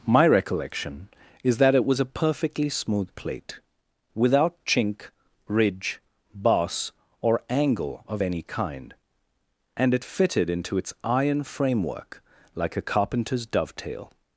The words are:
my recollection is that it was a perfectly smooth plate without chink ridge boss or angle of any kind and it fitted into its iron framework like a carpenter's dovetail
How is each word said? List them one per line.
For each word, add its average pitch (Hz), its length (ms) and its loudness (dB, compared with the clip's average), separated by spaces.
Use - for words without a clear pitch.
my 131 220 6
recollection 85 800 0
is 123 160 2
that 135 160 6
it 123 100 4
was 131 140 2
a 135 120 -2
perfectly 151 580 -2
smooth 101 440 -4
plate - 460 -10
without 135 400 4
chink 104 440 0
ridge 101 540 0
boss 98 580 0
or 113 300 0
angle 117 560 0
of 104 160 -2
any 90 200 -2
kind 71 520 -8
and 127 180 2
it 127 100 -2
fitted 107 460 0
into 87 280 -2
its - 160 -6
iron 139 400 0
framework 117 800 -4
like 85 220 -2
a 95 40 -2
carpenter's 117 640 -2
dovetail - 680 -4